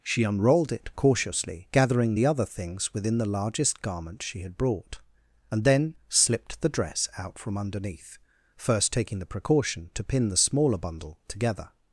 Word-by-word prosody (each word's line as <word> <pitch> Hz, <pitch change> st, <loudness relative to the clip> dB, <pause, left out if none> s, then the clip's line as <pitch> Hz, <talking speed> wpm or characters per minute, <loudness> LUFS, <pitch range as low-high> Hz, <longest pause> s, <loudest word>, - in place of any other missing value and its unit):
She 120 Hz, -, 0 dB
unrolled 115 Hz, +9 st, +3 dB
it 115 Hz, -, -8 dB
cautiously, 110 Hz, -, +1 dB
gathering 120 Hz, -4 st, +3 dB
the 110 Hz, +4 st, +2 dB
other 140 Hz, -6 st, +2 dB
things 90 Hz, +1 st, -6 dB
within 110 Hz, +2 st, -1 dB
the 115 Hz, -, 0 dB
largest 110 Hz, +7 st, 0 dB
garment 85 Hz, -6 st, -8 dB
she 95 Hz, -, -7 dB
had 90 Hz, 0 st, -12 dB
brought, 125 Hz, -8 st, -3 dB, 0.5 s
and 110 Hz, 0 st, -2 dB
then 145 Hz, +4 st, +4 dB
slipped -, -, +4 dB
the -, -, +2 dB
dress -, -, -2 dB
out -, -, -11 dB
from 100 Hz, -, -7 dB
underneath, 100 Hz, -3 st, -8 dB, 0.4 s
first -, -, +2 dB
taking 100 Hz, -, -2 dB
the 90 Hz, -, -10 dB
precaution 100 Hz, -, -1 dB
to 110 Hz, -, -5 dB
pin 120 Hz, +1 st, 0 dB
the 95 Hz, -, -6 dB
smaller 135 Hz, -, +4 dB
bundle 80 Hz, -3 st, -11 dB
together. 115 Hz, -1 st, -4 dB
110 Hz, 165 wpm, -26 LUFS, 95-130 Hz, 0.5 s, then